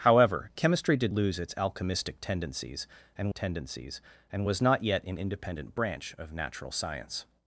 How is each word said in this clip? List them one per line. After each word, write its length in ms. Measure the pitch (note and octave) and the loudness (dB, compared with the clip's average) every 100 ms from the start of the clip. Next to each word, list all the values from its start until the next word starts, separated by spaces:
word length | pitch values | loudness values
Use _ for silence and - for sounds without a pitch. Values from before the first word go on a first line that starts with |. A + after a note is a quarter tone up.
However, 480 | A#2+ A#2 A#2 E2+ - | 8 8 8 4 -6
chemistry 420 | - E3 F3 - C#3 | 0 2 2 4 4
did 160 | A#2 | 4
lose 260 | G#2 G2+ F2 | 4 2 0
its 160 | E2+ | -4
alchemistic 640 | - G2 - F#2 F#2 - - | -2 -2 0 -2 -2 -4 -8
tendencies 680 | - F#2 E2 - B1 - - - - - | -4 -4 -4 -6 -10 -10 -14 -18 -18 -6
and 140 | G2+ | -4
tendencies 680 | - G2 E2 C2+ - B1+ - - - _ | -2 -4 -4 -6 -10 -12 -14 -18 -20 _
and 140 | G2 G2+ | -2 0
was 160 | F#2+ | 4
not 200 | B2+ C3+ | 4 4
yet 220 | A2 F#2+ | 2 0
an 140 | - E2+ | -2 -4
independent 560 | F#2+ G2 - D#2+ C#2+ | -4 -4 -6 -8 -6
branch 400 | - A2 D2+ - - | -4 -2 -4 -10 -12
of 160 | D#2+ | -10
natural 400 | D#2+ D2 - C2 | -8 -8 -8 -10
science. 540 | - E2+ C#2+ - - - _ | -6 -6 -8 -10 -12 -14 _